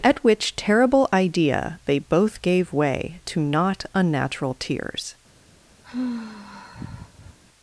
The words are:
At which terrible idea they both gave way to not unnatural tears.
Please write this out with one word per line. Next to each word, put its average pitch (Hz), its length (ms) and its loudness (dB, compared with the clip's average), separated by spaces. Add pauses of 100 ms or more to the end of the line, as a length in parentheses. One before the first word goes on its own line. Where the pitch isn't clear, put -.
At 233 200 2
which 214 320 2
terrible 254 580 4
idea 165 720 0
they 139 140 0
both 175 420 0
gave 180 320 0
way 147 540 -2
to - 160 -2
not 156 420 0 (100)
unnatural 139 600 0
tears. - 640 -6 (2500)